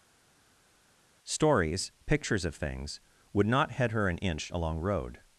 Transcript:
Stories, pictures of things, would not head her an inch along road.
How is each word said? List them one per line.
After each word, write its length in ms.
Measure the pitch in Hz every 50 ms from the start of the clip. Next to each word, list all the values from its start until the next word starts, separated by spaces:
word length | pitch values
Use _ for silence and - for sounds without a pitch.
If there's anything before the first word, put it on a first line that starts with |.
| _ _ _ _ _ _ _ _ _ _ _ _ _ _ _ _ _ _ _ _ _ _ _ _ _
Stories, 680 | - - - 156 156 147 107 85 78 85 95 - - _ _ _
pictures 400 | - 151 147 - - 123 95 85
of 100 | 82 73
things, 440 | - 82 71 65 65 69 73 - - _ _ _ _ _ _ -
would 140 | 98 104
not 240 | 107 123 139 156 -
head 200 | 123 - 127 117
her 180 | 113 113 101 92
an 80 | 85 -
inch 320 | - 92 80 80 - -
along 280 | - 90 82 80 80 80
road. 400 | 80 98 101 85 64 62 62 - - _ _